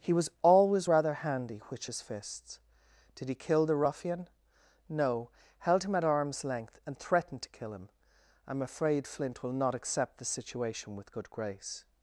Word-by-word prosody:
"He 175 Hz, -, +2 dB
was 170 Hz, -2 st, +2 dB
always 190 Hz, +1 st, +8 dB
rather 155 Hz, -2 st, +5 dB
handy 130 Hz, -8 st, -4 dB
which 130 Hz, -2 st, -8 dB
his 120 Hz, -1 st, -6 dB
fists. 65 Hz, -, -10 dB, 0.5 s
Did -, -, -10 dB
he 130 Hz, -, -2 dB
kill 155 Hz, +1 st, +3 dB
the 155 Hz, 0 st, +3 dB
ruffian?" 175 Hz, +5 st, -1 dB, 0.6 s
"No, 125 Hz, -6 st, 0 dB, 0.3 s
held 180 Hz, +2 st, +4 dB
him 200 Hz, -1 st, -1 dB
at 175 Hz, -2 st, +2 dB
arm's 145 Hz, -2 st, +1 dB
length 120 Hz, -4 st, -6 dB
and 145 Hz, -4 st, -9 dB
threatened 175 Hz, -7 st, 0 dB
to -, -, -7 dB
kill 110 Hz, -3 st, -11 dB
him. 100 Hz, 0 st, -14 dB, 0.6 s
I'm 135 Hz, 0 st, -4 dB
afraid 145 Hz, +1 st, 0 dB
Flint 135 Hz, -4 st, -6 dB
will 125 Hz, 0 st, -4 dB
not 130 Hz, -1 st, +1 dB
accept 125 Hz, -, -2 dB
the -, -, -13 dB
situation 110 Hz, -4 st, -4 dB
with 100 Hz, -, -15 dB
good 110 Hz, -, -9 dB
grace." 100 Hz, -3 st, -7 dB
140 Hz, 175 wpm, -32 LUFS, 120-160 Hz, 0.6 s, always